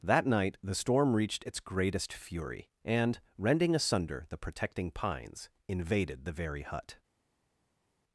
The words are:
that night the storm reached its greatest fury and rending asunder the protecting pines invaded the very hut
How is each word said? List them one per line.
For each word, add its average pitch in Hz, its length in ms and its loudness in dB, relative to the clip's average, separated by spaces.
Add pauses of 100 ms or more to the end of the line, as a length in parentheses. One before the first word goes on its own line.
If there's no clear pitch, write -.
that 110 220 4
night 101 380 2
the 95 120 -4
storm 131 400 4
reached 107 280 0
its - 160 -8
greatest 95 520 0
fury - 600 -8 (120)
and 117 360 2 (180)
rending 165 380 4
asunder 85 540 0
the - 80 -8
protecting - 520 -4
pines - 640 -6 (160)
invaded 87 580 0
the 85 60 -4
very 76 320 -4
hut - 340 -8 (1160)